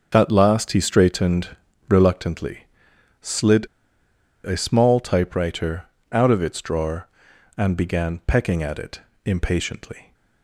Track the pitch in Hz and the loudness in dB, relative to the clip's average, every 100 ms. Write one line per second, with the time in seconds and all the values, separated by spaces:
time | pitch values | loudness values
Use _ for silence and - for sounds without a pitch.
0 | _ 110 104 104 101 110 - 101 - 104 | _ 2 4 4 4 2 0 -2 2 4
1 | 92 - 90 87 - - _ _ - 98 | 4 2 -2 -2 -4 -16 _ _ 0 4
2 | 92 87 90 80 - - _ _ _ _ | 4 2 -8 -8 -10 -12 _ _ _ _
3 | _ _ - - 107 107 110 _ _ _ | _ _ -10 -2 4 4 2 _ _ _
4 | _ _ _ _ - 90 - 117 120 123 | _ _ _ _ -8 -6 -2 2 2 2
5 | - 92 90 90 85 - 82 85 - _ | 0 -2 0 -4 -6 -4 -8 -8 -14 _
6 | _ 117 127 107 80 - - 82 78 82 | _ 0 2 2 -2 -6 -6 -4 -4 -6
7 | - _ _ _ _ - 98 90 87 87 | -12 _ _ _ _ -4 -2 -2 -2 -2
8 | 82 85 - 123 - 85 76 76 - - | -4 -4 -2 -2 0 -4 -4 -8 -12 -18
9 | _ _ - 90 - 87 - - - - | _ _ -6 -4 -2 -2 -4 -12 -16 -20
10 | _ _ _ _ | _ _ _ _